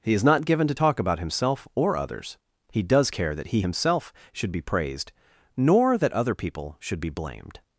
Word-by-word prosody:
He 110 Hz, -, +1 dB
is 105 Hz, -, +1 dB
not 150 Hz, +1 st, +6 dB
given 160 Hz, -1 st, +3 dB
to 145 Hz, -, -2 dB
talk 155 Hz, 0 st, +2 dB
about 85 Hz, -2 st, 0 dB
himself 125 Hz, -, -2 dB
or -, -, +2 dB
others. -, -, -7 dB, 0.3 s
He 110 Hz, -, -1 dB
does 135 Hz, +7 st, +4 dB
care 80 Hz, -4 st, -3 dB
that 75 Hz, -, -9 dB
he 110 Hz, -, +1 dB
himself 90 Hz, -4 st, 0 dB, 0.2 s
should -, -, -4 dB
be 85 Hz, -1 st, -5 dB
praised, 70 Hz, -5 st, -4 dB, 0.4 s
nor 225 Hz, -, +5 dB
that -, -, +1 dB
other 120 Hz, -1 st, 0 dB
people 75 Hz, -4 st, -9 dB
should -, -, -6 dB
be 85 Hz, -, -5 dB
blamed." 80 Hz, -4 st, -11 dB
105 Hz, 200 wpm, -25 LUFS, -, 0.4 s, not